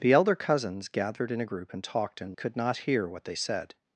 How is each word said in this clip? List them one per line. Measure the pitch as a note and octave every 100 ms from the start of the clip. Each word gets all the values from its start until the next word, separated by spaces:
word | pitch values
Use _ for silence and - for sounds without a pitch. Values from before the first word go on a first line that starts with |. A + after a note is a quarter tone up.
The | B2+
elder | C#3 F#3+
cousins | F#3+ - D3 A2+ F#2+ F#2+
gathered | A2 G2+ A2 A#2+
in | A#2
a |
group | A2+ F#2 F2+
and | G2
talked | - A#2+ G#2 -
in | F#2+
could | F#2 A#2+
not | A#2 A#2+ B2
hear | - B2+
what | F2+ F2
they | -
said. | E2+ - G2+ D#2+ - _